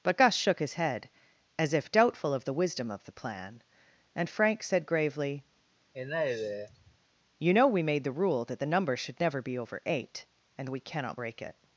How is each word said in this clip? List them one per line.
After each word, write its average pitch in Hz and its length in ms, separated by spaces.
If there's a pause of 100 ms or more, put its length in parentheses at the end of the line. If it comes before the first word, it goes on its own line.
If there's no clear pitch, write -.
But 180 140
Gus 254 180
shook - 240
his 151 140
head, 143 360 (480)
as 156 160
if - 180
doubtful 220 420
of 131 120
the 135 80
wisdom 147 360
of 101 160
the - 60
plan, 107 500 (540)
and 170 120
Frank 220 360
said 175 240
gravely: 143 560 (1900)
"You 170 140
know 233 140
we 202 160
made 147 220
the 135 100
rule 151 300
that 120 160
the 139 80
number 160 280
should - 240
never 147 220
be 123 160
over 113 300
eight, - 400 (280)
and 135 140
we 131 100
cannot 127 380
break 117 260
it." 87 140 (220)